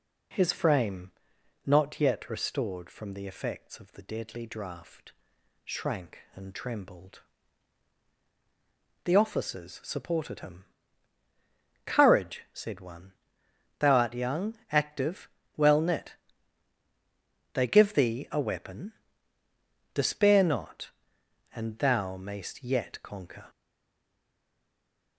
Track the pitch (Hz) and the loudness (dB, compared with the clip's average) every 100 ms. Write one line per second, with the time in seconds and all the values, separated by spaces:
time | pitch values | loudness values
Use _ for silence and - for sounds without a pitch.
0 | _ _ _ - 180 - 165 143 110 92 | _ _ _ 0 0 2 4 4 2 -4
1 | 92 _ _ _ _ _ - 143 143 - | -10 _ _ _ _ _ 4 4 4 2
2 | 143 110 - 110 - - 110 90 85 - | 2 2 -6 -6 -4 -4 -4 -4 -10 -12
3 | 104 98 98 - 127 95 _ - 95 - | -10 -8 -10 -6 -8 -8 _ -20 -16 -18
4 | 95 110 113 120 117 110 95 87 92 - | -10 -8 -8 -10 -8 -8 -8 -10 -16 -20
5 | - _ _ _ _ _ - - 151 104 | -20 _ _ _ _ _ -12 -6 -4 -4
6 | 87 - - - 98 92 127 110 90 90 | -8 -20 -18 -12 -12 -8 -6 -6 -8 -14
7 | 92 - _ _ _ _ _ _ _ _ | -18 -20 _ _ _ _ _ _ _ _
8 | _ _ _ _ _ _ _ _ _ _ | _ _ _ _ _ _ _ _ _ _
9 | - 185 220 143 - 95 85 - - 139 | 2 4 4 -2 -6 -10 -14 -16 -8 -8
10 | - 165 - 101 - 90 - _ _ _ | -2 -4 -2 -10 -10 -14 -20 _ _ _
11 | _ _ _ _ _ _ _ _ - - | _ _ _ _ _ _ _ _ -2 6
12 | 277 123 90 - - - - 98 90 85 | 8 6 2 -14 -16 -12 -10 -10 -12 -14
13 | 92 _ _ _ _ _ _ _ 147 131 | -18 _ _ _ _ _ _ _ 4 4
14 | 117 123 123 151 208 226 _ 151 147 - | 2 -2 -4 -2 -6 -8 _ -2 0 -4
15 | 135 190 - _ _ - 151 151 165 160 | -4 -4 -18 _ _ 2 4 4 2 -2
16 | - - _ _ _ _ _ _ _ _ | -6 -20 _ _ _ _ _ _ _ _
17 | _ _ _ _ _ - 127 208 202 - | _ _ _ _ _ -2 4 6 6 4
18 | 120 117 - 151 113 87 - 95 196 _ | 2 0 -4 -2 -2 -4 -6 -10 -12 _
19 | _ _ _ _ _ _ _ _ _ - | _ _ _ _ _ _ _ _ _ -4
20 | 135 - 208 202 180 101 80 - - _ | -4 2 6 6 6 0 -4 -16 -18 _
21 | _ _ _ _ _ 117 113 110 139 120 | _ _ _ _ _ -6 -6 0 2 2
22 | 95 92 98 101 92 - 120 127 - - | -2 -6 -8 -10 -10 -12 -2 -2 -2 -16
23 | - 101 90 - - _ _ _ _ _ | -12 -12 -12 -16 -18 _ _ _ _ _
24 | _ _ _ _ _ _ _ _ _ _ | _ _ _ _ _ _ _ _ _ _
25 | _ | _